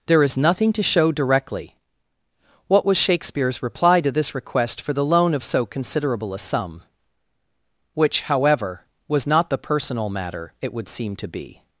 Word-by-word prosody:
There 160 -2 +6
is 135 -2 0
nothing 180 +10 +3
to 210 -1 -2
show 160 -4 +4
directly 135 -3 -1 0.9
what 200 0 +4
was 195 -1 +3
Shakespeare's 140 -8 +1
reply 175 +8 +3
to 140 -3 0
this 150 +1 -2
request 125 -3 -3
for 145 - -4
the 140 0 0
loan 170 +2 +4
of 140 -4 -2
so 120 +2 0
considerable 125 -4 -4
a 95 - -7
sum; 95 -4 -5 1.1
which, 155 -1 +2
however, 135 - 0 0.2
was 145 -3 -1
not 160 +3 +3
the 135 - 0
personal 130 -8 -3
matter 90 -4 -7
it - - -5
would 115 -4 -7
seem 105 -2 -7
to - - -8
be. - - -12
140 Hz, 170 wpm, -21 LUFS, 115-160 Hz, 1.1 s, There